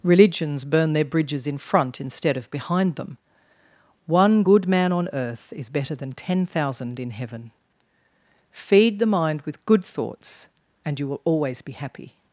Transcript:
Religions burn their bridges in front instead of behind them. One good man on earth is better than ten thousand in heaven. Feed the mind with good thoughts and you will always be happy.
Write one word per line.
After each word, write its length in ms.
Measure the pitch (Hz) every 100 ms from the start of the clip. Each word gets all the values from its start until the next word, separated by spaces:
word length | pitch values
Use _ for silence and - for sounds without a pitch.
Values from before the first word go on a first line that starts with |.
Religions 600 | 175 175 208 - 156 143
burn 280 | 135 156 160
their 120 | 151
bridges 400 | 147 165 143 143
in 120 | 123 143
front 440 | - 190 127 -
instead 360 | 135 - 160 135
of 120 | 113
behind 460 | 143 - 175 190
them. 220 | 139 - 123 _ _ _ _ _ _ _ _ -
One 360 | 170 202 214
good 260 | 185 202 180
man 260 | 185 180
on 160 | 175 175
earth 400 | 139 123 117 _
is 140 | - 120
better 260 | 156 139
than 180 | 151 135
ten 320 | 131 - 185
thousand 540 | 180 165 143 127 123 123
in 120 | 123
heaven. 400 | 107 120 117 113 _ _ _ _ _ _ _ _ _ _
Feed 480 | - - 196 226 208
the 60 |
mind 360 | 226 196 160 151
with 220 | 156 -
good 180 | - 220
thoughts 640 | - - 117 - - - - _ _ _
and 140 | 156 139
you 80 | 139
will 140 | 139
always 360 | - 160 139 127
be 120 | -
happy. 420 | 123 139 - - _ _